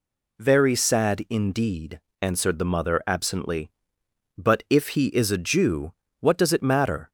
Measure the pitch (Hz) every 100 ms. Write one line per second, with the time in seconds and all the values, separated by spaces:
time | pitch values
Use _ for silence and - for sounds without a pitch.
0 | _ _ _ _ 117 139 135 120 - 117
1 | 107 101 - 113 101 95 113 85 78 82
2 | _ _ 95 90 95 82 90 85 82 85
3 | - 90 - 95 - 82 78 _ _ _
4 | _ _ _ - 90 110 - 143 - 151
5 | 131 123 104 101 85 160 156 78 78 _
6 | _ _ 139 175 170 170 131 135 131 73
7 | -